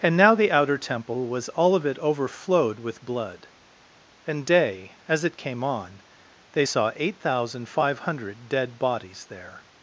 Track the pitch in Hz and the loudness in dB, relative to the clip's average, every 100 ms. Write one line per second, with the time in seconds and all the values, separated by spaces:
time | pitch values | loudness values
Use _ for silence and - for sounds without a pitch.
0 | 175 170 208 220 208 151 143 143 - 120 | 2 6 6 6 4 4 2 0 -2 -6
1 | 113 120 120 123 - - 180 190 143 127 | -4 -4 -2 -4 -4 2 4 4 0 0
2 | 151 147 131 - - 180 123 107 113 113 | -2 0 -4 -6 2 2 2 -2 -8 -10
3 | 123 123 104 87 - _ _ _ - _ | -8 -6 -6 -10 -20 _ _ _ -20 _
4 | _ _ - 151 139 175 131 95 95 - | _ _ -6 -6 2 4 4 -4 -14 -20
5 | - 156 165 - 143 120 135 120 92 101 | -4 -2 -2 -6 -10 -4 -4 -4 -8 -18
6 | _ _ - - _ 156 139 131 110 147 | _ _ -20 -20 _ 0 0 2 0 0
7 | 160 202 165 127 117 123 117 - 143 135 | -6 -2 -2 0 -2 -6 -6 0 0 0
8 | - 151 104 107 120 135 127 120 127 117 | -6 -6 -8 -12 -4 -2 -2 -2 -2 -2
9 | 95 92 - 98 90 - - _ | -8 -20 -18 -16 -16 -20 -20 _